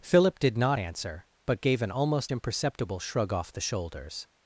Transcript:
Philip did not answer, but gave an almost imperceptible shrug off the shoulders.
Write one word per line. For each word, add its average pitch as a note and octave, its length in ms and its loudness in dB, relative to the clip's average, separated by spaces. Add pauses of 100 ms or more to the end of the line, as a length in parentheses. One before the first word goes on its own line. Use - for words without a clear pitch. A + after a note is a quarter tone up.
Philip F3+ 380 4
did A#2+ 180 2
not B2+ 220 2
answer, E2+ 500 -8 (180)
but B2 160 0
gave B2+ 220 2
an G2 80 -2
almost C#3+ 420 0
imperceptible A#2 680 -2
shrug G#2 340 -2
off F2 200 -2
the - 80 -10
shoulders. E2 640 -6 (200)